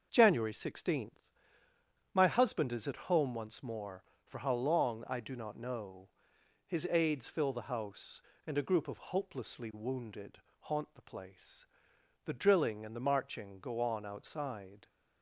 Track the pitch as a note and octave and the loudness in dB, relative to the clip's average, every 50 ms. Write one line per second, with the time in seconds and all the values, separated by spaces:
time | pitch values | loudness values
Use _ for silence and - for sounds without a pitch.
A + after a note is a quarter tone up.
0 | _ _ - A#3+ A#3 G#3 E3 A#2+ A2+ A2 G#2+ - - D#3 - - - - D#3+ C3+ | _ _ 8 10 10 10 10 6 2 0 -2 -4 -6 -6 -6 -2 0 0 0 0
1 | G#2+ G#2+ _ - _ _ _ _ _ _ _ _ _ _ _ _ _ _ _ _ | -2 -6 _ -20 _ _ _ _ _ _ _ _ _ _ _ _ _ _ _ _
2 | _ _ _ F#3 F#3 D#3+ - - B3+ A3+ - - D3 B2 A#2+ A#2 - D3 B2 - | _ _ _ 6 6 6 8 6 4 4 4 0 0 0 0 -2 -4 -4 -6 -6
3 | - - F#3 D#3+ D3 C3 A#2+ A2+ A2 A2 - - - A#2+ A2+ A2 G2+ G2+ F#2+ F#2+ | -2 2 2 4 4 2 -2 -4 -6 -8 -10 -10 -8 -6 -6 -4 -6 -6 -8 -10
4 | _ _ _ _ _ _ - A#2 A#2+ C#3 B2+ A#2+ B2 C#3+ E3 E3+ C#3+ B2 A2+ A2+ | _ _ _ _ _ _ -12 -6 -2 0 0 2 2 2 4 4 4 2 0 -4
5 | A2+ - B2+ B2 A2 - C3 A#2+ A2+ G#2+ - - A#2 B2 B2+ A#2 G#2 F#2+ F#2+ F#2 | -6 -6 -6 -6 -4 -6 -8 -6 -6 -8 -8 -8 -6 -6 -4 -6 -6 -8 -12 -16
6 | F#2+ - _ _ _ _ _ _ _ _ _ _ _ _ F3+ D#3+ C#3 F3+ F3 E3+ | -18 -20 _ _ _ _ _ _ _ _ _ _ _ _ -4 -4 -2 2 2 2
7 | E3 D#3+ D3+ C#3 - - - E3 D3+ C#3 B2 A#2+ G#2 - B2+ A2+ G#2+ G2+ G2 - | 4 2 0 -2 -6 -8 -2 0 0 0 0 -4 -4 -4 -4 -4 -4 -6 -8 -12
8 | - - - - _ _ _ _ _ - C#3+ C#3+ C#3 - F#3 E3 - - A#2 - | -14 -12 -14 -14 _ _ _ _ _ -2 -2 -2 0 2 2 2 2 0 -10 -10
9 | - - - F#3+ F#3+ _ - C3+ A2 - - - A#2+ A2+ G#2 G#2+ G#2+ B2 C3 B2+ | -10 -2 -2 -2 -2 _ -8 -8 -6 -6 -8 -8 -8 -8 -8 -4 -4 -4 -4 -4
10 | A#2+ A2 G2+ A2 G2+ - - - _ _ _ _ - - D3+ D3+ D3+ _ _ A#2+ | -6 -8 -8 -10 -10 -12 -14 -20 _ _ _ _ -6 -4 -4 -4 -4 _ _ -20
11 | _ - - G#2 F#2 F#2 F#2+ - - - - - - _ _ _ _ _ _ _ | _ -12 -12 -10 -10 -12 -16 -18 -20 -18 -16 -18 -18 _ _ _ _ _ _ _
12 | _ _ _ _ _ - C#3 - - G3+ G3+ F3 D3 A#2+ G#2+ G#2 A2 G#2+ A2 A#2+ | _ _ _ _ _ -10 -8 2 6 6 6 6 4 2 -2 -4 -10 -8 -8 -2
13 | B2+ C#3+ C#3+ C3+ B2 - - B2 G#2 G2 G2 F#2+ F2+ B2+ A#2+ A#2 A#2+ A#2+ A2+ G#2+ | 0 2 2 2 0 -4 -10 -10 -10 -12 -14 -10 -8 -6 -2 -2 -2 -2 -2 -4
14 | G#2+ G#2 G2+ G#2 - - - D#3 D3 C#3 A#2 G#2 G2 F#2+ G2+ G2+ - _ _ _ | -6 -8 -10 -10 -12 -10 -8 -6 -6 -6 -6 -8 -12 -14 -18 -20 -20 _ _ _
15 | _ _ _ _ | _ _ _ _